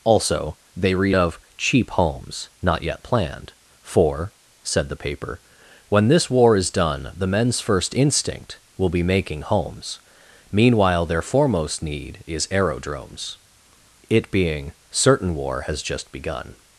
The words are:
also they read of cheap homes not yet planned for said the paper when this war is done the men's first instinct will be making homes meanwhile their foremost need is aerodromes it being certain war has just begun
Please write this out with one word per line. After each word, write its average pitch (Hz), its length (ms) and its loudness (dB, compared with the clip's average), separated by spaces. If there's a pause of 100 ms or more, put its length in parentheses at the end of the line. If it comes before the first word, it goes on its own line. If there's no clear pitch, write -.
also 82 540 2 (180)
they 92 200 2
read 95 220 4
of 87 260 2 (180)
cheap - 340 2
homes - 580 -2 (120)
not 85 220 0
yet 80 200 -6
planned - 500 -4 (280)
for 80 520 0 (280)
said 73 280 -4
the 76 60 -8
paper - 460 -10 (480)
when 104 180 4
this - 220 4
war 120 260 6
is 95 140 0
done 71 460 -2
the 95 100 -4
men's 113 340 0
first - 360 -2
instinct - 640 -2 (180)
will 95 120 0
be 87 120 0
making 90 400 -2
homes 73 580 -4 (520)
meanwhile 98 560 4
their 82 140 0
foremost 117 600 0
need 73 460 -10
is 80 240 -6
aerodromes 76 880 -4 (680)
it 110 200 2
being 80 440 -2 (180)
certain 95 440 2
war 67 280 -4
has 76 180 -6
just - 300 -8
begun 69 460 -10 (220)